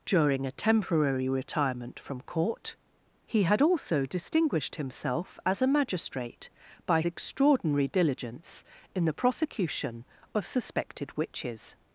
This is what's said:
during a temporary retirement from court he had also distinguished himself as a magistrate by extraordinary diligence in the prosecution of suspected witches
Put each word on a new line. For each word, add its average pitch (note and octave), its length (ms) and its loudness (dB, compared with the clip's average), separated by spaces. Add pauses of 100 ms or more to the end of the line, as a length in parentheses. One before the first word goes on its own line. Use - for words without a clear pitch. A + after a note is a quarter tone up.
during C#3+ 420 2
a C3 40 -4
temporary D3+ 760 2
retirement C3 680 -4
from B2+ 220 -8
court - 540 -4 (500)
he G#3+ 180 2
had G3+ 180 4
also C#4 440 2
distinguished F#3 720 0
himself C#3 720 -2
as G3 160 0
a C4 60 4
magistrate F#3+ 840 -2 (360)
by D#3+ 200 2
extraordinary E3+ 840 2
diligence C#3+ 760 -2 (320)
in F3 100 2
the D#3 80 2
prosecution D#3 920 -2 (300)
of G3+ 100 0
suspected - 720 -4
witches - 600 -6 (180)